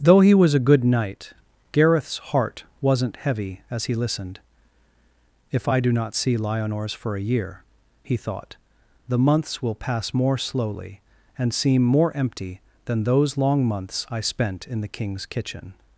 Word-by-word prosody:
Though 180 Hz, +5 st, +10 dB
he 200 Hz, +1 st, +9 dB
was 175 Hz, -7 st, +6 dB
a -, -, +5 dB
good 135 Hz, +1 st, +5 dB
knight, 115 Hz, -5 st, -1 dB, 0.4 s
Gareth's 155 Hz, -1 st, +3 dB
heart -, -, -2 dB, 0.2 s
wasn't 130 Hz, -4 st, +1 dB
heavy 105 Hz, -9 st, -4 dB
as 115 Hz, -2 st, -4 dB
he 125 Hz, -, -2 dB
listened. 105 Hz, -5 st, -4 dB, 1.1 s
'If -, -, -3 dB
I 130 Hz, -, +3 dB
do 125 Hz, -1 st, +2 dB
not 115 Hz, -2 st, -2 dB
see 125 Hz, -2 st, +1 dB
Lyonors 110 Hz, -1 st, -3 dB
for 110 Hz, -1 st, -6 dB
a 100 Hz, -, -5 dB
year,' 100 Hz, -5 st, -3 dB, 0.4 s
he -, -, -2 dB
thought, -, -, -9 dB, 0.5 s
'the 125 Hz, -, 0 dB
months 150 Hz, +5 st, +2 dB
will 115 Hz, -4 st, -3 dB
pass 115 Hz, -1 st, -4 dB
more 130 Hz, +1 st, +1 dB
slowly 105 Hz, -5 st, -5 dB, 0.4 s
and 120 Hz, -3 st, -1 dB
seem 130 Hz, -1 st, +3 dB
more 145 Hz, +6 st, +3 dB
empty 100 Hz, -9 st, -5 dB, 0.2 s
than 115 Hz, -3 st, -2 dB
those 140 Hz, +4 st, +2 dB
long 140 Hz, -1 st, +2 dB
months 100 Hz, -5 st, -4 dB
I 115 Hz, -1 st, -5 dB
spent 105 Hz, -4 st, -3 dB
in 120 Hz, -4 st, -5 dB
the 105 Hz, -, -5 dB
King's 100 Hz, -2 st, -7 dB
kitchen.' 95 Hz, -, -9 dB
120 Hz, 165 wpm, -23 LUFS, 105-135 Hz, 1.1 s, Though